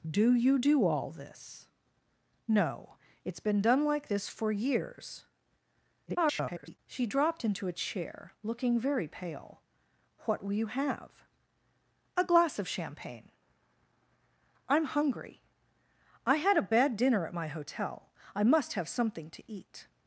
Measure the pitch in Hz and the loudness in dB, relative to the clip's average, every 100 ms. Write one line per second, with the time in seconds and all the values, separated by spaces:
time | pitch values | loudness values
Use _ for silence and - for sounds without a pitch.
0 | 160 180 226 247 247 277 277 302 190 151 | -2 2 4 4 4 4 4 4 4 2
1 | 127 160 135 - - - - _ _ _ | -2 -10 -14 -14 -18 -20 -20 _ _ _
2 | _ _ _ _ - 214 156 120 - - | _ _ _ _ 2 4 4 -2 -14 -20
3 | _ _ 196 - 214 208 214 262 294 294 | _ _ -8 -4 0 2 4 4 2 -2
4 | - 202 - - 214 208 247 240 - - | -2 -4 -4 -4 -2 -2 0 0 -2 -10
5 | - - _ _ _ _ _ _ _ _ | -16 -16 _ _ _ _ _ _ _ _
6 | - 190 320 - 131 175 - - _ - | -6 0 0 0 -4 -4 -12 -18 _ -4
7 | 233 269 311 - 220 202 185 - - 185 | -2 2 0 0 -2 -2 -4 -4 -6 -6
8 | 165 - - _ 208 233 247 240 254 277 | -6 -8 -18 _ -8 -2 0 2 2 -2
9 | 156 - 180 151 - - _ _ _ _ | -4 -6 -8 -8 -12 -20 _ _ _ _
10 | _ _ - 208 196 202 220 247 285 - | _ _ -4 -2 -2 -2 -2 -2 -2 -4
11 | - - _ _ _ _ _ _ _ _ | -10 -20 _ _ _ _ _ _ _ _
12 | _ - 359 339 339 - 185 - 151 147 | _ -4 4 4 4 -2 -6 -6 -8 -10
13 | 151 117 - _ _ _ _ _ _ _ | -12 -12 -16 _ _ _ _ _ _ _
14 | _ _ _ _ _ _ - 302 302 294 | _ _ _ _ _ _ 0 0 2 0
15 | 302 170 - - _ _ _ _ _ _ | 0 -2 -8 -18 _ _ _ _ _ _
16 | _ _ 233 294 339 349 196 226 277 202 | _ _ 0 2 4 2 4 2 2 2
17 | 262 220 165 170 156 156 147 - 175 - | 2 2 0 -4 -6 -6 -8 -6 -6 -6
18 | _ _ - - 214 311 - - 156 - | _ _ -12 2 6 4 2 -4 -4 -2
19 | 226 190 156 - - 208 - - - _ | -2 -2 -12 -16 -12 -14 -14 -20 -20 _